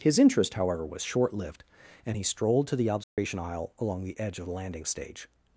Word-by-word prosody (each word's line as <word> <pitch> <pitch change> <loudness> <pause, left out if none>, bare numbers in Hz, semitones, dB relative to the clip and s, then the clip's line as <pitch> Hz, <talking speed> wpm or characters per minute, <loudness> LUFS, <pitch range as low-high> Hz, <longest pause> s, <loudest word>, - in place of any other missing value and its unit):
His 155 +6 +5
interest, 265 0 +7
however, 90 -3 0
was 75 - -6
short 125 0 +2
lived 105 -3 -8 0.4
and 110 - -2
he 100 - -4
strolled 115 +8 +3
to 145 - 0
the 120 -3 +2
observation 105 -1 -2
aisle 85 -1 -6
along 100 -5 -3
the 95 - -9
edge 105 -5 -5
of 90 - -9
the 90 - -7
landing 90 -4 -8
stage. - - -5
100 Hz, 215 wpm, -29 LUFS, 90-115 Hz, 0.4 s, interest